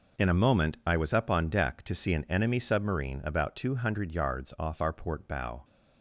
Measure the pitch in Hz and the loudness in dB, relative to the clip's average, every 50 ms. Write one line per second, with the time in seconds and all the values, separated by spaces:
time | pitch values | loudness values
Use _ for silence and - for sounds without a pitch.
0 | _ _ _ - 101 92 87 90 107 135 131 95 78 78 76 - _ 87 85 80 | _ _ _ 2 4 4 6 6 6 6 6 4 4 2 -2 -4 _ 0 0 2
1 | 80 78 - 110 - - 98 85 82 80 90 101 82 65 - - - - 90 - | 2 2 0 0 2 2 0 0 0 0 2 2 0 0 -2 -8 -8 -6 -4 -2
2 | - 95 85 78 71 - 87 92 110 117 123 127 - - 113 104 101 101 95 78 | 0 0 0 0 0 0 0 0 2 2 0 -2 0 0 0 0 2 0 -2 -2
3 | 69 67 65 69 71 76 78 80 76 - _ - - 127 135 123 117 110 107 101 | -2 -4 -6 -6 -6 -2 0 0 -2 -2 _ -4 -4 -4 -2 -2 -2 -2 -2 -2
4 | 104 85 82 82 76 67 64 65 65 - - - 80 78 80 - 80 80 80 - | -4 -4 -2 -2 -2 0 -2 -4 -8 -12 -8 -6 -6 -6 -2 -2 -2 -2 -2 -4
5 | - 87 80 73 - - 80 67 62 60 58 62 - _ _ _ _ _ _ _ | -6 -6 -6 -6 -6 -8 -8 -6 -6 -8 -10 -12 -16 _ _ _ _ _ _ _